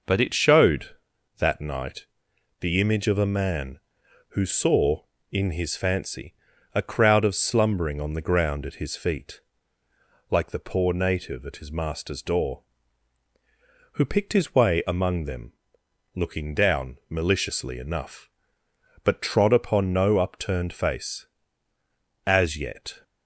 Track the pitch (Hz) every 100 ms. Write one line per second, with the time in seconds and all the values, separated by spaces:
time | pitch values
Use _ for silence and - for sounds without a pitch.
0 | - 95 - - - 156 110 71 - -
1 | _ _ _ _ 80 - 76 67 65 -
2 | - _ _ _ _ _ 90 90 104 107
3 | 104 101 101 98 95 80 67 65 _ _
4 | _ _ _ - 98 - 165 135 71 76
5 | _ _ _ 98 98 82 87 - 92 95
6 | - - - _ _ _ _ 110 - -
7 | 110 107 104 - - 117 107 98 80 73
8 | 76 78 76 90 78 73 69 - 76 -
9 | 92 73 - - _ _ _ _ _ _
10 | _ _ _ 87 82 87 - 98 90 87
11 | 92 92 - 65 67 - 73 80 80 73
12 | - 73 - 87 73 65 _ _ _ _
13 | _ _ _ _ _ _ _ _ _ -
14 | 139 208 - 202 160 127 110 85 - 90
15 | 92 87 73 64 57 _ _ _ _ _
16 | _ - 87 80 76 76 101 73 65 65
17 | _ 82 85 95 - - 65 64 67 82
18 | - - _ _ _ _ _ _ _ _
19 | - 92 - 110 104 120 - 104 95 92
20 | 98 101 92 - - 92 87 - 85 62
21 | - - _ _ _ _ _ _ _ _
22 | _ _ - 95 85 73 65 - - -
23 | _ _